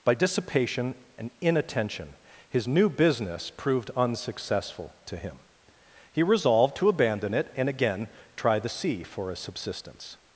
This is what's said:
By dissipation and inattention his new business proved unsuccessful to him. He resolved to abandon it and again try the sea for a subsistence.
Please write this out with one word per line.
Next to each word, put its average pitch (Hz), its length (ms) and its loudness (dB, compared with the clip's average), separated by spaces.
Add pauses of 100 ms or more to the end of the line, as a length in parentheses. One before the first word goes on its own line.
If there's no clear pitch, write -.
By 120 120 6
dissipation 131 800 0 (220)
and 113 140 -8 (100)
inattention 113 720 0 (340)
his 117 180 0
new 180 220 4
business 117 600 0
proved 127 460 -2
unsuccessful 113 960 -2 (120)
to - 100 -10
him. 80 240 -10 (720)
He 156 100 0
resolved 143 560 4
to 196 120 4
abandon 110 440 2
it 135 220 0
and 131 140 0
again 113 400 0 (260)
try 110 240 2
the 110 80 -4
sea 117 360 -4
for 92 280 -6
a 87 60 -8
subsistence. - 800 -12 (180)